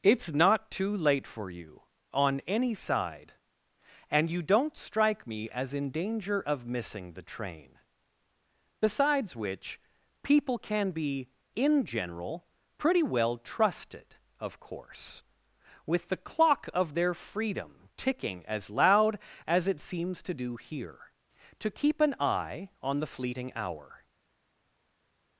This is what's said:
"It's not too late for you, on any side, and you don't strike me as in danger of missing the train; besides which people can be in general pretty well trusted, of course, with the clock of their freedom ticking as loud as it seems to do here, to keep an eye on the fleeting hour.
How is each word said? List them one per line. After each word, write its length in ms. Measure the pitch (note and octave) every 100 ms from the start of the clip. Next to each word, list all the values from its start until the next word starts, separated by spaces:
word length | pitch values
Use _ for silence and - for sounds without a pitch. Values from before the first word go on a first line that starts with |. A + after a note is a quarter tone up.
"It's 280 | F#3+ A#3+ -
not 400 | D3 F3 G#3 _
too 260 | - G3 G#3
late 300 | D3+ C#3+ -
for 240 | A2+ F#2+
you, 320 | F2 D#2+ D2+ _ _ _
on 300 | C#3 C#3 C3+ -
any 260 | G#3+ B3+
side, 600 | A3 - B2 F2+ D2+ D2 _ _ _ _ _ _ - _
and 220 | D3+ D#3+
you 100 | F3
don't 340 | D#3+ G#3 D4+
strike 520 | - - A3 A3 G#3+ -
me 200 | A2 G#2+
as 240 | B2 C3
in 160 | C#3 C#3+
danger 480 | D3+ G3+ A3+ F#3 G3+
of 260 | - C#3+
missing 480 | A#2+ B2 A2 G#2 F2+
the 80 | E2+
train; 560 | - - G2+ D#2+ C2+ C2 _ _ _ _ _ _ _ _ _ _
besides 560 | G#3+ - C#4+ C#4+ G#3
which 440 | A#2 G2+ G2 - - _ _ _ _
people 340 | - D4 - A#3+
can 320 | - G#3+ G3
be 400 | D#3+ D3 C#3 B2 _ _
in 320 | - C#4+ D4+
general 640 | G#3+ A2+ F2 E2+ F2+ E3+ _ _ _ _
pretty 240 | D#4 F4+
well 340 | C#4 B2 A#2 A#2+
trusted, 800 | - - G3+ - - F2 _ - _ _
of 200 | G#2 -
course, 640 | - D#2 A#1+ - - - _ _ _ _ _ -
with 240 | - E3+ -
the 80 | F#3
clock 500 | - - D#4+ C#4+ -
of 220 | - E3+
their 180 | D3 F3+
freedom 760 | F3 - A3 A3 C#3 D#2 - -
ticking 480 | - C4 C4 A#2 F2+ E2+
as 240 | G#2+ -
loud 480 | A2 E3+ G3+ G#3+ G#3 - -
as 220 | - F3 E3+
it 120 | D3+
seems 440 | - F3 F3 F3+
to 100 | -
do 220 | D3 B2
here, 560 | A#2 - D3+ F2+ C#2 - _ _ _ - _
to 100 | G#3+
keep 320 | - D4 -
an 140 | D4+ -
eye 520 | C#3 G2 D#2+ A2 F#3+ _
on 200 | C3 C#3+
the 120 | D3+
fleeting 380 | - B2+ B2 B2
hour. 520 | - G2 D#2 C#2 - _ _ _ _ _ _ _ _ _ _ _ _ _